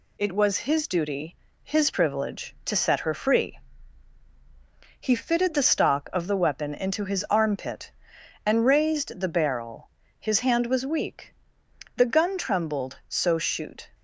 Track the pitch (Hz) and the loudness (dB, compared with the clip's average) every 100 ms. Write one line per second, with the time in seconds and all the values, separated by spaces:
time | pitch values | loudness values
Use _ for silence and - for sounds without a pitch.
0 | _ - 208 196 208 196 247 311 - 180 | _ -4 -2 2 2 2 0 -2 0 0
1 | 151 139 160 - _ _ - 311 294 - | 0 -4 -8 -14 _ _ -2 0 2 2
2 | 160 139 131 - - - - 185 - 143 | 0 0 -4 -6 -14 -10 -4 -2 0 0
3 | 160 151 - 240 95 - - - - - | 0 -2 2 2 2 -10 -20 -20 -20 -20
4 | - - - - - - - - - - | -20 -20 -20 -20 -20 -20 -20 -20 -20 -8
5 | - 240 - 330 359 294 - - 165 143 | 0 0 2 0 2 2 0 2 2 2
6 | - 175 175 196 170 139 147 147 196 190 | -2 -6 -2 2 2 0 -6 -4 -4 -4
7 | 190 190 - 220 220 202 127 110 - - | -4 -4 0 2 2 0 -4 -8 -12 -20
8 | - - - - 208 226 233 294 311 311 | -20 -20 -20 -4 0 2 4 4 2 -2
9 | - 180 180 160 151 123 117 117 - _ | -4 -4 -2 0 0 0 -6 -12 -16 _
10 | _ _ - 214 254 240 233 254 269 311 | _ _ -2 0 2 2 2 -2 0 -4
11 | 165 - - _ _ _ _ _ - - | -4 -8 -20 _ _ _ _ _ -20 0
12 | 247 311 349 392 - 190 165 147 131 - | 4 4 2 -2 -2 0 0 -2 -4 -8
13 | _ - 175 165 - - 156 - - _ | _ -2 0 0 -2 -4 -8 -12 -20 _